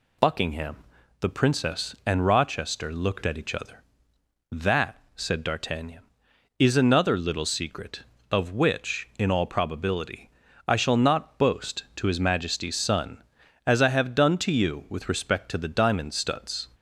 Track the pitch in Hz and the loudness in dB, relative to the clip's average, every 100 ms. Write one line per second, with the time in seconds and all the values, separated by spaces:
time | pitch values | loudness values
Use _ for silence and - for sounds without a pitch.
0 | _ _ 151 - 87 78 76 - - _ | _ _ 0 2 -2 -2 -6 -8 -20 _
1 | _ _ 98 - 135 147 82 82 - - | _ _ -4 2 2 2 -4 -6 -10 -6
2 | - 95 92 110 139 - 80 - 80 80 | 0 2 4 4 2 -4 -8 -8 -8 -2
3 | 92 - 87 78 - - - - _ _ | -4 -2 -4 -4 -8 -8 -10 -18 _ _
4 | _ _ _ _ _ 82 87 139 95 - | _ _ _ _ _ -2 0 2 0 -8
5 | _ - - 85 80 80 - 80 82 82 | _ -12 -4 -4 -4 -6 -6 -8 -8 -16
6 | _ _ _ _ _ _ 127 131 123 131 | _ _ _ _ _ _ 4 6 6 4
7 | 175 98 85 78 78 - 82 - - - | 4 0 0 -2 -4 -4 -6 -8 -14 -16
8 | - _ _ 101 87 101 160 - - - | -20 _ _ 0 0 0 0 0 -6 -8
9 | - - 101 90 87 - 82 78 95 90 | -8 -2 2 2 0 -2 -2 -2 -2 -2
10 | 80 - - _ _ - - 117 - 120 | -6 -12 -16 _ _ -10 0 0 4 4
11 | 131 156 - _ 139 - - - - - | 4 2 -4 _ 2 2 -6 -10 -12 -2
12 | 98 87 92 90 87 - 87 - - 98 | -2 2 2 2 -2 -6 -4 -4 0 0
13 | 69 - _ _ _ _ - 120 131 135 | -2 -14 _ _ _ _ 0 4 4 2
14 | 127 123 147 175 - 139 90 71 - 95 | 0 2 4 4 0 2 2 0 -8 -8
15 | - 90 - 95 - 87 82 92 113 98 | -4 -4 0 -2 -2 -6 -2 2 2 2
16 | 76 - - - - - - _ | -4 -6 -6 -6 -8 -12 -12 _